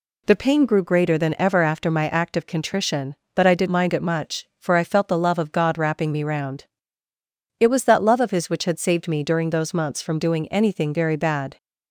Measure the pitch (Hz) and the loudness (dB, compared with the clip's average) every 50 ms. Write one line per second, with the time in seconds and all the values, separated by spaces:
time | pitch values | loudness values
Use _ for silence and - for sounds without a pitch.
0 | _ _ _ _ _ - 208 - - 254 285 302 285 226 214 196 175 - 180 175 | _ _ _ _ _ 2 2 2 4 2 4 4 4 4 2 0 2 2 2 2
1 | 180 170 160 156 165 156 156 - - 190 196 180 165 151 160 - - 170 160 156 | 4 2 2 0 0 -2 0 0 0 2 2 2 2 2 0 -2 -2 0 0 0
2 | 156 151 - 165 170 _ - 170 - - - 160 151 - - 196 - - 165 143 | 0 0 -2 -2 -2 _ -4 -6 -6 -4 -6 -6 -4 -4 -4 -4 -4 -2 -4 -4
3 | 135 135 143 _ _ _ _ - 185 185 180 170 190 - 180 180 180 180 165 147 | -6 -8 -12 _ _ _ _ 2 4 4 4 4 0 0 0 0 0 0 -2 -2
4 | - 170 170 156 139 _ - - - _ _ _ - - 180 170 170 - - 202 | -2 -4 -4 -4 -6 _ -10 -12 -12 _ _ _ -2 0 0 0 2 2 0 0
5 | 196 - 180 170 170 175 175 175 160 151 - 175 170 165 160 165 160 151 156 - | 0 2 -2 0 0 0 0 -2 -4 -2 -2 0 0 0 0 0 -2 -2 -2 -2
6 | 160 156 151 151 147 151 151 147 139 135 131 - - _ _ _ _ _ _ _ | -4 -2 -2 -4 -4 -4 -4 -4 -4 -6 -10 -12 -16 _ _ _ _ _ _ _
7 | _ _ _ _ _ _ _ _ _ _ _ _ 226 233 262 254 - - 220 - | _ _ _ _ _ _ _ _ _ _ _ _ 2 2 2 2 4 4 4 4
8 | 196 214 240 247 254 208 196 175 165 - 170 - - 185 165 - - 190 175 170 | 6 2 2 2 2 0 0 -4 -2 -2 -6 -4 -2 -4 -4 -2 -2 -2 -2 -2
9 | - 175 160 147 143 - 160 165 165 165 160 160 160 160 - 170 156 147 - - | -2 -4 -4 -4 -2 -2 -2 0 0 0 -2 -2 -2 -2 -2 -4 -4 -4 -6 -8
10 | - - 160 156 160 165 165 156 156 - - 202 220 214 180 - 160 147 147 170 | -6 -4 -4 -2 0 0 0 -2 -4 -4 -2 0 0 0 0 -2 -4 -2 -2 -2
11 | 165 160 156 147 170 160 151 143 135 135 - _ _ _ _ _ _ _ | 0 0 -2 -2 -2 -2 -2 -2 -6 -8 -12 _ _ _ _ _ _ _